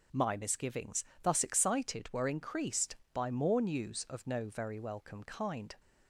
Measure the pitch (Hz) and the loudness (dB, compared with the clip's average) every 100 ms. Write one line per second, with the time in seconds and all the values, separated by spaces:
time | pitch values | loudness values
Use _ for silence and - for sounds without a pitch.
0 | _ 135 117 101 104 - 131 120 110 - | _ 0 2 2 -2 -2 -2 -4 -4 -6
1 | - - 180 160 - - 190 254 - - | -6 0 2 4 2 4 4 2 0 -6
2 | - 123 131 156 - 320 233 - - - | -4 0 2 0 -4 -4 -2 0 -2 -4
3 | _ 123 127 123 151 233 214 143 110 107 | _ -2 0 4 4 6 4 0 -2 -6
4 | - 131 - 123 110 101 110 107 113 104 | -6 -8 -2 -2 -2 -4 -4 -4 -6 -6
5 | - 104 104 - 214 143 104 - _ _ | -8 -12 -10 -4 -4 -4 -8 -14 _ _